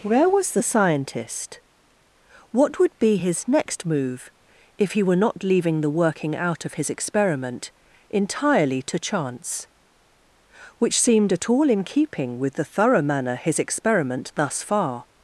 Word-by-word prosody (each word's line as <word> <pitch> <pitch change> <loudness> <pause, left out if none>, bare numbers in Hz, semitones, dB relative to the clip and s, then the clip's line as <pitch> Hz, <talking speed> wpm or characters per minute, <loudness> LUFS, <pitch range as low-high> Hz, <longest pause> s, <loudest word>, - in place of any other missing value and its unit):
Where 240 +10 +4
was 390 0 +2
the - - +2
scientist? 195 - -1 0.9
What 285 +9 +2
would 360 -2 +3
be 220 -2 +3
his 175 -2 -2
next 305 +2 0
move 135 -6 -3 0.5
if 205 -4 +1
he 210 -1 +1
were 185 -1 +3
not 195 -2 0
leaving 175 -4 +1
the 150 - 0
working 160 -1 -1
out 170 0 -3
of 155 - -8
his 150 - -3
experiment 145 - -2 0.4
entirely 200 - +1
to 180 - -4
chance, 125 -7 -5 1.1
which - - +2
seemed 215 -5 +5
at 180 +6 -3
all 275 +4 +4
in 200 -4 +2
keeping 170 - -2
with 135 0 -3
the 160 - -3
thorough 205 - +3
manner 135 -4 -2
his 155 +4 -1
experiment 160 - -1
thus 150 -3 -1
far. 175 -13 -2
175 Hz, 150 wpm, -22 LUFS, 145-220 Hz, 1.1 s, seemed